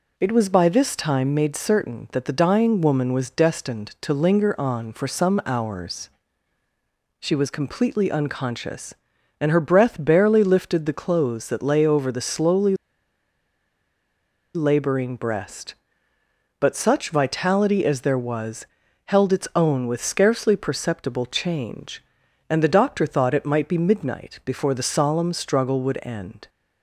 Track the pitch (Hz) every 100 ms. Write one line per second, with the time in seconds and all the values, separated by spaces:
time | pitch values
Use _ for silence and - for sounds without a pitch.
0 | _ _ 196 233 196 185 175 202 285 -
1 | 156 135 131 147 151 - - 214 - 117
2 | 110 131 123 135 175 208 233 214 156 135
3 | 127 131 127 - 165 - - 113 104 -
4 | - 143 170 202 208 - 135 120 113 -
5 | 135 - 180 196 - 123 110 98 87 -
6 | - _ _ _ _ _ _ _ _ _
7 | _ _ - 147 139 - 135 - 240 -
8 | 196 156 147 - 127 117 - - - -
9 | _ _ _ _ 151 170 147 185 233 -
10 | 143 165 214 220 196 185 - 170 151 147
11 | - 170 131 113 - 113 135 151 156 151
12 | 131 123 - - 160 185 202 190 _ _
13 | _ _ _ _ _ _ _ _ _ _
14 | _ _ _ _ _ 175 147 147 139 131
15 | 127 123 117 107 95 - - - _ _
16 | _ _ _ _ _ _ 139 - 214 294
17 | - 151 135 - 185 196 208 202 147 139
18 | 143 131 120 117 110 110 - _ _ _
19 | - 202 196 190 - 175 160 135 120 120
20 | - - 202 233 - 202 - 139 - 160
21 | 135 120 123 - 180 160 110 - - -
22 | _ _ _ _ _ 160 156 190 269 -
23 | 160 147 127 139 147 151 147 170 170 214
24 | 143 - - - - 127 143 127 - -
25 | 147 160 170 170 - 139 127 135 131 131
26 | - 110 92 101 - _ _ _